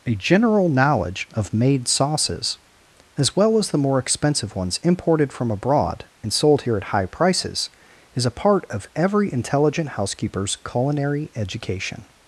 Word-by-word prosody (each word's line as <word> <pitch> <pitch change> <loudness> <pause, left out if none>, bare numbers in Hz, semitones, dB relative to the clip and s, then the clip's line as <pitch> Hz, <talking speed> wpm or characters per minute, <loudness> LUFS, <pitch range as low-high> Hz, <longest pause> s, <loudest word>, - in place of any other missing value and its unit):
A 120 - 0
general 195 - +4
knowledge 130 - +1
of 110 -3 -4
made 125 +3 +2
sauces, 145 +4 +1 0.6
as 135 -5 +2
well 220 +4 +4
as 205 - 0
the 160 - -1
more 135 -2 +2
expensive 140 -4 0
ones 90 -1 -3
imported 165 -4 +2
from 120 -3 -4
abroad 100 -2 -1 0.2
and 105 -2 -5
sold 150 +2 +4
here 115 -4 -1
at 95 - -7
high 100 -3 -1
prices, 170 - 0 0.5
is 125 - 0
a 125 - +1
part 200 - +2
of 105 - -8
every 195 +4 +1
intelligent 145 - 0
housekeeper's 100 -2 -4
culinary 145 +4 -3
education. 95 -3 -7
140 Hz, 150 wpm, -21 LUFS, 110-160 Hz, 0.6 s, general